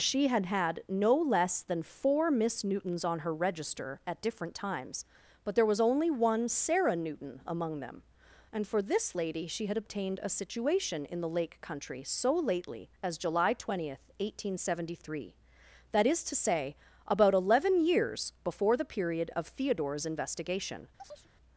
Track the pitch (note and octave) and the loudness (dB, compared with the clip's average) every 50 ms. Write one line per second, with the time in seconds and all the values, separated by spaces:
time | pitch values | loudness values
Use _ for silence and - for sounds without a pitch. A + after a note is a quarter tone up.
0 | - - - C4+ C#4+ C4 B3 G#3+ F#3+ F3 G3+ G3 F3 E3 E3+ - - - F#3+ F#3+ | -2 0 2 2 2 4 4 2 2 0 0 0 0 0 -2 -4 -6 -4 0 2
1 | G3+ A3 B3+ D#4 E4+ C#4+ A3 E3+ F3+ F#3 - - - - F3 E3+ D#3+ - - - | 4 4 4 4 4 4 4 4 4 2 0 -6 -4 -2 -4 -4 -4 -6 -10 0
2 | - C#4 C#4+ D4 D#4+ E4+ D4 A3+ G#3+ A#3 - - - G3 G3 G3+ - F3+ F3 E3+ | 2 4 4 4 4 4 4 4 2 2 0 -2 -2 -2 -2 -2 -2 -4 -4 -2
3 | - E3+ E3+ D#3+ D3 E3+ D#3+ D#3 F3 G3 F3+ D#3+ D3 - - - - C3+ C#3 - | -2 -2 -2 -2 -2 -4 -2 0 0 -2 0 -2 -8 -8 -8 -8 -8 -8 -8 -8
4 | _ F3+ E3+ _ - A3+ - - F3 E3+ - - - G3+ F3+ C3+ B2+ G#2 - - | _ -8 -8 _ -4 -6 -4 -4 -10 -10 -8 -6 -6 -4 -4 -4 -6 -8 -10 -12
5 | - _ _ - _ - - _ _ G#3 G3 A#3 A3+ G#3+ G#3 G3 A3+ A#3 C4 C#4+ | -12 _ _ -20 _ -20 -20 _ _ 0 2 4 4 4 4 4 4 4 4 2
6 | D#4+ E4+ D4 A#3 A3+ A3+ A3 A3+ A#3 A#3 - - - - D#4+ F#4+ F#4 C4+ F3+ E3+ | 2 0 2 2 2 2 2 2 0 -2 -2 -2 0 2 2 4 4 2 2 0
7 | E3 D#3+ D3 - C#3+ C#3 - C3+ - - E3+ E3+ E3+ D#3+ D#3 C#3+ C3 A#2 - - | -2 -4 -6 -8 -10 -12 -12 -12 -8 -6 -4 -4 -2 -4 -4 -6 -8 -10 -12 -16
8 | - _ _ _ - - - - - _ - G#3+ G#3+ - - G#3+ G3 G3+ E4+ A4+ | -20 _ _ _ -20 -20 -20 -20 -20 _ -6 -6 -4 0 0 -2 0 2 0 0
9 | - - - F3+ E3 D#3+ D3+ D#3+ E3 E3 - - A3 G3 G#3+ A3+ G#3+ - - G3+ | 0 -2 -4 -4 -4 -2 -4 -4 -6 -6 -6 -6 -4 -2 -2 -4 -4 -4 -6 -4
10 | G3 F#3+ F#3+ F#3+ - G3+ - - F#3+ - - A#3 A#3 C#4 F4 G4 - - F3+ D3+ | -2 -2 -4 -4 -4 -6 -6 -6 -8 -6 -6 -2 0 2 2 2 0 -2 -4 -4
11 | C#3+ - - F3 E3+ E3 E3 F3 E3+ D#3+ - _ - - D#3+ C#3+ - - C#3 B2 | -4 -4 -4 -4 -2 0 0 0 -2 -2 -6 _ -10 -8 -8 -8 -8 -10 -10 -10
12 | C#3 - - - - B3 D4+ F4+ D#4+ A#3 F#3 F3+ F3+ - A#2+ A2 F#2 - - _ | -8 -8 -6 -2 0 2 2 2 2 0 0 0 -2 -6 -10 -10 -10 -14 -14 _
13 | - F3+ E3 - - E3 D#3+ E3+ E3+ G3 B3 - - - G3+ F3+ D#3+ C#3+ C3+ - | -6 -4 -4 -2 -2 0 2 4 4 4 2 0 -4 -4 -4 -2 -4 -6 -8 -10
14 | _ _ - - F#3+ G#3 - - - G3+ F#3 F3 - G3+ E3+ E3 E3+ E3 F3 - | _ _ -6 -6 -6 -4 -4 -6 -6 -6 -4 -4 -2 -2 -2 -2 -4 -8 -8 -10
15 | - - D#3 D3 A2+ F2 - _ _ _ - - - - - - - _ - G#3 | -8 -8 -6 -6 -6 -8 -14 _ _ _ -20 -20 -20 -20 -20 -20 -14 _ 2 4
16 | G#3 A#3 - - - - - - - A3 F3+ D#3 C3+ C#3 - - - - - - | 4 4 4 2 -2 -6 -6 -2 0 0 0 0 -2 -4 -8 -12 -20 -20 -20 -20
17 | _ - G3 F#3 G#3+ G3 F#3+ F#3 F#3 F#3+ A3 C#4 D4+ G4 F#4+ F4 D#4 E4+ F4+ A#3 | _ -2 4 6 6 8 8 4 6 6 4 6 6 4 4 4 4 4 4 4
18 | D3 A2 G#2+ - - - _ _ _ F3+ - - G3+ G#3 A#3+ B3 D#4 - - G#3+ | 2 0 -2 -8 -10 -10 _ _ _ -6 -2 0 2 2 2 2 0 -4 -2 -2
19 | F3+ E3+ E3 E3 E3 E3 - E3+ D#3+ - - - C4+ C#4+ A#3 D#3+ D3 C#3 C#3+ D3 | -2 0 0 0 -2 -2 -2 -6 -6 -6 -6 -4 -2 0 0 0 0 -2 -2 -4
20 | D3 E3 D#3+ D3+ C3+ - - - D#3+ E3+ F#3 F#3+ - - A#2+ E2 - - _ _ | -4 -4 -4 -4 -4 -6 -6 -8 -4 -4 -4 -4 -4 -6 -10 -10 -12 -18 _ _
21 | - - D5+ - - - _ _ _ _ _ | -18 -18 -18 -20 -20 -20 _ _ _ _ _